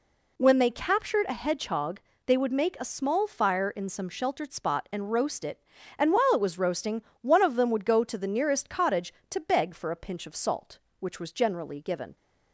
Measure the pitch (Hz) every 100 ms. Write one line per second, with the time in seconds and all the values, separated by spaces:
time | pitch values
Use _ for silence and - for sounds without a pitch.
0 | _ _ _ _ 262 262 247 240 - 415
1 | - 415 403 233 285 311 - 160 147 196
2 | _ _ - 254 262 262 339 - 269 -
3 | 254 233 415 - 202 185 196 208 196 -
4 | 185 - 254 269 - - 170 143 - 202
5 | 202 233 294 - 151 - _ - - -
6 | 302 392 539 277 196 170 185 175 214 226
7 | _ _ 240 339 370 240 240 220 190 226
8 | 233 208 196 214 294 277 - - 339 185
9 | 180 _ _ - 311 320 170 - 160 170
10 | - 175 160 - - - _ - _ _
11 | 185 - 170 - 226 175 147 147 151 160
12 | 98 - _ _ _